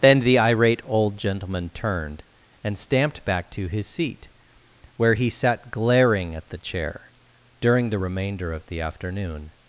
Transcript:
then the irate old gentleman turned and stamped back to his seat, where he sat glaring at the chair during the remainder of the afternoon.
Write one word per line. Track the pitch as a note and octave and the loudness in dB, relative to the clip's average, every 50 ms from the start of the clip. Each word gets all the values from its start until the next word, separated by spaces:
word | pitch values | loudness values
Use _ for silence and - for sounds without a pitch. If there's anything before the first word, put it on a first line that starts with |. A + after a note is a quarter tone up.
then | - C3+ C3+ C3+ | 8 8 6 6
the | A#2 B2 B2+ | 4 4 4
irate | A#2+ A2 A#2 A#2+ A2 A#2 A#2 A#2 - - | 6 6 4 4 4 4 4 2 0 -2
old | - A2 A2 G#2+ G#2 G#2 | -2 0 2 2 0 -2
gentleman | G#2 - G2+ G2 G2 F#2+ F#2 F#2+ F2+ F2 E2+ _ | -2 -4 -4 -4 -4 -4 -4 -4 -4 -4 -6 _
turned | - - A2 F#2+ E2+ D#2 D2 D2+ D2+ - _ _ _ _ _ _ _ - | -6 -4 -4 -2 -4 -6 -6 -10 -14 -16 _ _ _ _ _ _ _ -6
and | G#2+ G#2 | -6 -6
stamped | - - - C3+ C3 C#3 D3+ - - - | -6 -4 -2 0 0 0 -2 -4 -6 -4
back | - F#2 F2+ F2 _ | -4 -4 -4 -4 _
to | - G#2+ G2 | -8 -6 -6
his | E2+ F2+ G#2+ G2+ | -4 -4 -6 -6
seat, | - - - E3+ B2+ - _ - - _ _ _ _ _ _ _ _ _ _ - - _ | -6 -4 -4 -4 -4 -6 _ -18 -20 _ _ _ _ _ _ _ _ _ _ -20 -20 _
where | - A#2 A2+ A2+ | 2 2 4 4
he | G#2+ B2+ A#2 | 4 2 -2
sat | - - - B2 A#2 - - A#2 | 0 0 0 0 0 0 -6 -10
glaring | - A2+ A2+ A#2+ B2 B2+ B2+ A#2+ G#2+ F#2+ F2+ E2 D#2+ | -6 -2 2 4 6 6 6 6 4 0 -2 -4 -8
at | D#2+ - _ | -10 -10 _
the | - | -14
chair | F2 - - - F2+ D#2 D2+ - - - - _ _ _ _ _ _ _ _ _ _ | -12 -10 -8 -6 -4 -4 -4 -8 -10 -18 -20 _ _ _ _ _ _ _ _ _ _
during | - A#2+ A#2+ B2 A#2+ A#2 | 2 2 2 2 2 0
the | G#2+ | -2
remainder | G2 F#2+ F#2 F#2 F#2+ F#2+ G2+ G2+ F#2 F2+ E2+ D#2+ | -2 -2 -4 -4 -4 -4 -4 -4 -6 -6 -6 -6
of | D#2 - | -8 -8
the | - F2 D#2+ | -8 -6 -4
afternoon. | D#2+ D#2+ - - - F2+ F#2 G2+ G2 F2 D#2 D2+ D2+ D#2 - _ _ | -4 -6 -6 -8 -8 -8 -6 -6 -6 -6 -6 -8 -12 -14 -18 _ _